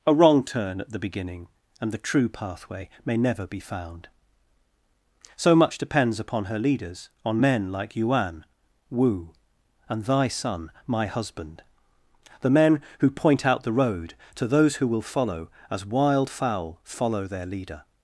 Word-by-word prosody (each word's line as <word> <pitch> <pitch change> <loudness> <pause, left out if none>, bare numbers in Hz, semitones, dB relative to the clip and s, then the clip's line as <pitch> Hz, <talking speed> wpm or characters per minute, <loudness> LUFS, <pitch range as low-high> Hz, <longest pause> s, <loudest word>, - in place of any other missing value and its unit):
A 155 - +7
wrong 155 -4 +8
turn 95 -6 -5
at - - -13
the 110 - -7
beginning, 90 -4 -8 0.3
and 110 -1 -3
the 110 - -6
true 135 -6 +2
pathway 95 -3 -11 0.2
may 115 - -1
never 115 -5 0
be 95 +2 -10
found. 85 -2 -11 1.3
So 170 -1 +6
much 160 -1 +5
depends 120 -7 +1
upon 110 -1 -4
her 110 +2 -5
leaders, 105 -8 -2
on 110 +1 +1
men 120 -9 +3
like 100 +4 -7
Yuan, 110 - 0 0.4
Wu, 110 -10 0 0.6
and 110 -1 -5
thy 135 -1 +3
son, 85 -7 -5 0.2
my 110 -4 -1
husband; 95 -7 -8 0.8
the 130 - 0
men 155 +2 +6 0.2
who 140 -2 +5
point 145 -3 +3
out 130 -1 +3
the 115 - -2
road 110 -10 0 0.2
to - - -2
those 150 0 +5
who 135 - +1
will 115 -2 -1
follow 105 - -3 0.2
as 95 0 -6
wild 135 +4 +2
fowl 90 -10 -4
follow 110 -5 -3
their 95 -2 -8
leader. 95 0 -10
110 Hz, 160 wpm, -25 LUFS, 95-135 Hz, 1.3 s, wrong